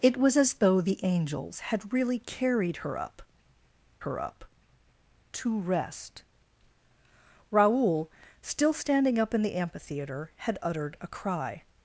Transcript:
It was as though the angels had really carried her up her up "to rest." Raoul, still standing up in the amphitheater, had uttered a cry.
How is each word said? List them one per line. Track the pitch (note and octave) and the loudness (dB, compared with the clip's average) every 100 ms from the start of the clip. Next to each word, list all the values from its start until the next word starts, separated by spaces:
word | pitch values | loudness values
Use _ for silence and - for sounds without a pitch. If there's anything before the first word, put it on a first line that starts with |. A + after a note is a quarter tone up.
It | B3+ B3 | 4 6
was | C4+ | 4
as | C#4+ C4+ | 6 2
though | - G3 F#3+ | 4 4 4
the | F3 F#3+ | 2 0
angels | F#3 F3+ D3+ C#3+ - - | 0 0 0 -4 -6 -10
had | - A3 G3+ | -6 -6 -2
really | B3+ B3 B3 | -2 0 -2
carried | - - B3+ A#3+ F3+ D#3+ | -6 -2 0 2 0 -2
her | D3 C3 | -6 -6
up | - - - _ _ _ _ _ _ _ | -8 -12 -20 _ _ _ _ _ _ _
her | D3 C3 | -6 -6
up | - _ - _ _ _ _ _ _ _ _ | -6 _ -20 _ _ _ _ _ _ _ _
"to | - A#3+ A3 | -8 -6 -4
rest." | F3+ F3+ - - - - _ _ _ _ _ _ _ _ _ _ _ _ _ | 0 -2 -2 -10 -16 -18 _ _ _ _ _ _ _ _ _ _ _ _ _
Raoul, | G#3 G#3 B3 A3+ D#3+ D#3+ - - _ | 4 4 4 2 2 -4 -12 -20 _
still | - - D4 | -10 2 2
standing | D4+ - C#4 C4+ A3+ | 2 0 2 4 2
up | A3 | 0
in | A3 | 0
the | G#3+ - | -2 -2
amphitheater, | F3 D3 - C#3+ C#3+ C3+ D#3 _ | -4 -6 -8 -8 -6 -8 -10 _
had | - G3+ | -4 -2
uttered | E3+ D#3+ D3 - | -4 -4 -6 -8
a | - | -14
cry. | - G3+ F3 B2+ - _ _ | -8 -4 -4 -4 -8 _ _